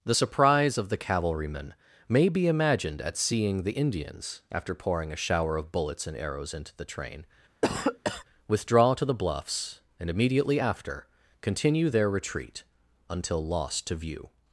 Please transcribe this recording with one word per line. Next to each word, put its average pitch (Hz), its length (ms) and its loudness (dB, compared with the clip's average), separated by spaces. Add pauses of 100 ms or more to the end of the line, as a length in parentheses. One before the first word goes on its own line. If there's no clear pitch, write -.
The 117 120 2
surprise 143 640 4
of 101 120 -4
the 104 60 0
cavalrymen 78 760 -2 (320)
may 147 220 6
be 175 180 2
imagined 156 540 2
at - 160 -4
seeing 101 460 0
the 90 100 -2
Indians, - 760 -4
after - 240 -4
pouring 82 380 -2
a 69 60 -8
shower 80 400 0
of 78 160 -6
bullets 76 340 -4
and 78 100 -8
arrows 71 380 -6
into 80 220 -12
the - 80 -10
train, - 420 -12 (1200)
withdraw 117 460 6
to 131 120 -2
the 135 100 2
bluffs, - 680 -4 (180)
and 85 80 -4
immediately 127 520 2
after 85 500 -2 (340)
continue 151 480 2
their 107 220 4
retreat - 540 -6 (440)
until 87 380 -2
lost 80 400 -4
to 90 100 -4
view. 80 340 -10 (220)